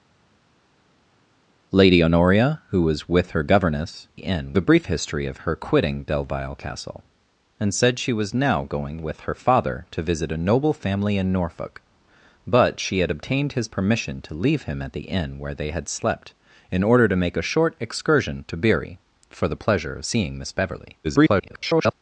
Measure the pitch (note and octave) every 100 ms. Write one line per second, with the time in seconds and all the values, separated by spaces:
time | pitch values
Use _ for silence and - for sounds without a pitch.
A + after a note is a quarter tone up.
0 | _ _ _ _ _ _ _ _ _ _
1 | _ _ _ _ _ _ _ F#2+ F#2+ F2+
2 | D#2+ E2+ F2+ G2+ C3 D#3 _ F#2+ E2 D2+
3 | - F2 E2+ E2 D2 G2 F2+ D2 - -
4 | - - D2 F2+ C#2 D2 E2+ E3 - D#2+
5 | - D2+ C#2 C2 - D#2 - D3 E2+ C#2
6 | C#2+ D2 C#2 C#2 C2+ C2+ - - - -
7 | _ _ _ _ _ _ G#2+ - B2 B2
8 | - A2 G#2 A#2 C#3 E2+ C#2 D2 C#2+ E2
9 | D#2 - - D#2 - B2+ D2+ B1+ - -
10 | E2 D#2+ D#2 D#2+ F2 B2 D3+ D3 F#2+ G2
11 | G#2 G2+ F#2 F#2 E2+ - - - _ _
12 | _ _ _ _ - A#2+ F#2 - - F#2+
13 | E2+ D#2 - C3+ C#3+ - A2+ - G2 A2+
14 | - C2+ - D#2 A#2 D#3 - C#2 C2+ D2+
15 | - F#2 C#2+ C#2 C#2+ C#2+ D2+ E2 D2 -
16 | A2+ - - _ _ _ _ F#2 G2+ B2
17 | A2 F#2 F2 E2 - D#3+ D#3+ - A2+ -
18 | - D3 F#2 C#2 - E2+ A2 E2 - -
19 | _ _ _ - E2+ D2+ - G2 D2 C2+
20 | C#2 A#2+ D#2+ C2+ C2+ - F#2+ - - _
21 | D#2 G2 D#3 G2 - - - D#3+ - _